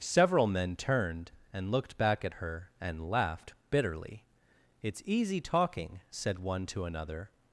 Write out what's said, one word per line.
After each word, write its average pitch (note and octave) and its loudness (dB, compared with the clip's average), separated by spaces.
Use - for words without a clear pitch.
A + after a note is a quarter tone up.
Several F3 6
men F#2 2
turned F2 -2
and F#2+ -4
looked B2+ 0
back G#2+ 2
at F2+ -4
her E2+ -8
and E2 -6
laughed F#2+ -2
bitterly. G#2+ -2
"It's G#2+ -6
easy G3 0
talking," E3 0
said F#2+ -2
one F#2 -2
to F#2+ -4
another. D#2+ -6